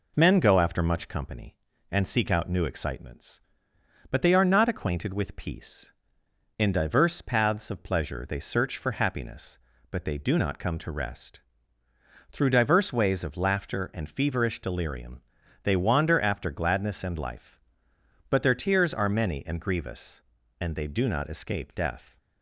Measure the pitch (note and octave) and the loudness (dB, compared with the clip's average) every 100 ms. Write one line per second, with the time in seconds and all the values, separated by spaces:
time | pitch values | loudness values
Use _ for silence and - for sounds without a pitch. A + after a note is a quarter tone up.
0 | _ - E3+ G3 A#2 F#2+ E2+ - E2 E2+ | _ 4 6 6 6 6 4 2 0 0
1 | - D#2+ C2+ A#1+ G#1+ _ _ _ _ G2 | -2 -6 -6 -10 -12 _ _ _ _ -2
2 | F#2+ B2 F#2 F2 - F2+ D#2 - D2 C2 | 0 0 2 0 0 -2 -2 -2 -6 -6
3 | B1+ A#1+ - - _ _ _ _ _ _ | -12 -16 -16 -18 _ _ _ _ _ _
4 | - - F3 F#3 F#3 G3 A3+ - G2 F2 | -6 0 4 4 6 4 2 0 -2 -2
5 | G2+ F#2+ F#2+ - - A1 - - - _ | -2 -2 -4 -4 -10 -8 -8 -10 -12 _
6 | _ _ _ _ _ - G#2 F2+ D#2 B2+ | _ _ _ _ _ 0 0 2 2 2
7 | E3 - - A#2 G#2+ A2 - G2+ - F2 | 2 0 -2 0 0 -2 -6 -10 -2 -2
8 | D2+ B1 C2 C#2 - A#2+ C3 - C3 - | -2 -6 -6 -6 -2 -2 -2 -4 -6 -2
9 | G#2 - A#1 A1 - - _ _ _ F#2 | -2 -2 -10 -12 -14 -16 _ _ _ -6
10 | D#2 D2 B2 E3 D#2 - F2+ E2 - D2 | -4 -4 0 0 0 -2 -4 -4 -6 -6
11 | A#1 A#1 - - _ _ _ _ _ _ | -6 -8 -14 -16 _ _ _ _ _ _
12 | _ - _ - C#3 B2 A#2+ F3+ G3 A#2+ | _ -20 _ 0 4 4 6 4 4 2
13 | G2+ F#2+ D#2+ E2+ F#2+ G2 - G2 F#2 F#2+ | 2 2 -2 0 0 0 -4 -6 -6 -8
14 | D2+ - C#3+ B2+ A#2 - - F2+ E2 B1+ | -8 -2 -2 0 -2 -2 -4 -2 -4 -4
15 | A#1+ B1 _ _ _ _ - F#2 F#2+ C3 | -10 -16 _ _ _ _ 0 2 4 4
16 | D#3 E3 G#2 G2+ F2 D2 E2+ F#2+ G#2 G2+ | 4 2 2 -2 -4 -2 0 0 0 -4
17 | F#2+ D#2+ B1+ A#1+ - _ _ _ _ _ | -4 -4 -6 -8 -18 _ _ _ _ _
18 | _ _ _ C3+ C3 B2 - G3 E3+ - | _ _ _ 2 2 2 2 2 2 2
19 | G2+ G#2 G#2+ C#2 - E2 G2 F2+ C2 A#1 | 0 2 0 -2 -4 -4 -2 -2 -2 -10
20 | - - _ _ _ _ F2 D#2 D2+ D2+ | -10 -12 _ _ _ _ -4 -4 -4 0
21 | B2+ D2+ C#2+ D#2+ - F#2 - - D#2 - | 0 0 -4 -6 -4 -6 -6 -4 -4 -4
22 | - _ _ _ | -20 _ _ _